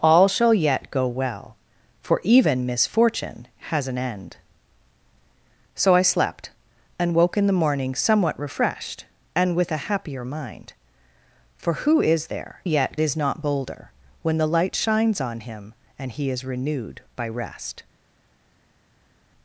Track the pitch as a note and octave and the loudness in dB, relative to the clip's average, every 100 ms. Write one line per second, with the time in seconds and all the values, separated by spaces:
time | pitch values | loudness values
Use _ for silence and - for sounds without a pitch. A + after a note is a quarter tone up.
0 | D#3+ E3 G3 - A#3 A3 D3+ C3 - C3+ | 6 6 6 4 4 4 2 0 -2 -2
1 | B2+ B2 C3 G2+ - - _ _ _ _ | -2 -2 -4 -6 -14 -20 _ _ _ _
2 | - - F#3+ B3 F3 B2+ B2 B2 - - | 0 0 6 6 6 2 0 -2 -2 2
3 | A#3 - D#2 - - _ - D#3 C3 B2+ | 2 2 -8 -10 -18 _ -4 -4 -2 -4
4 | B2+ G2+ G2 - _ _ _ _ _ _ | -4 -6 -12 -16 _ _ _ _ _ _
5 | _ _ _ _ _ _ _ - F#3+ F3+ | _ _ _ _ _ _ _ -2 4 4
6 | F#3 - G#2 - - _ _ _ _ - | 4 0 -2 -4 -20 _ _ _ _ -4
7 | F3 E3+ F3 G#3 G3+ F#3 D#3 C#3+ C3 C3 | 0 4 4 4 2 4 2 0 -2 -2
8 | - G#3+ E3+ - C#3 - G#3+ - - - | 2 2 2 -2 -8 -2 -2 -2 -12 -14
9 | - _ _ - F3+ E3+ F3 D#3 - G3+ | -18 _ _ -2 0 0 0 -2 -4 -4
10 | - C3+ B2 D3+ B2+ B1+ G1+ - _ _ | -4 -8 -8 -8 -8 -12 -18 -20 _ _
11 | _ _ _ _ _ _ - D#3 D4 D#4 | _ _ _ _ _ _ -4 0 2 4
12 | D#3 D#3+ - G2 - - F3+ D3+ C3+ - | 4 2 0 -8 -8 -8 -2 0 0 0
13 | D#3 D#3 C#3+ - D3 C#3+ C3 - - _ | -2 0 -2 -2 -2 -2 -4 -10 -16 _
14 | - _ E3 D#3+ D#3 E3 F3+ - - G#3+ | -20 _ -2 0 2 2 0 -2 0 2
15 | A3+ G3+ B2+ A2+ A#2+ G#2+ G#2 - _ - | 2 0 -4 -6 -10 -12 -14 -20 _ -10
16 | C3+ B2 C3+ B2+ C3 B2+ C#3 D3 G2 C2+ | -10 -4 -2 -2 -4 -4 -4 -4 -6 -12
17 | _ - A#2 A2+ A2 - - - - _ | _ -8 -6 -6 -8 -10 -14 -14 -20 _
18 | _ _ _ _ _ _ _ _ _ _ | _ _ _ _ _ _ _ _ _ _
19 | _ _ _ _ | _ _ _ _